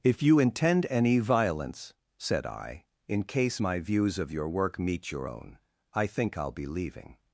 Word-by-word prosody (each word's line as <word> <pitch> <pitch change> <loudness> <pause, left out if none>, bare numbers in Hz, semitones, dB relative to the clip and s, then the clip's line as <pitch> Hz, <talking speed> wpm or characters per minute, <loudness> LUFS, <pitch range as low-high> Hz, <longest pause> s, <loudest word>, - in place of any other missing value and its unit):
"If 125 +1 +3
you 155 +1 +8
intend 165 +8 +4
any 120 0 +4
violence," 105 - 0 0.2
said - - -2
I, - - -11 0.2
"in 105 0 -1
case 125 +3 -1
my 90 -5 -1
views 105 +2 0
of - - -4
your 80 0 -4
work 95 +3 -2
meet 90 -1 -3
your 70 -3 -6
own, 65 - -11 0.3
I 105 -1 +1
think 105 +1 -3
I'll 70 -3 -4
be 70 +1 -9
leaving." 85 +1 -8
105 Hz, 180 wpm, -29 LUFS, 85-125 Hz, 0.3 s, you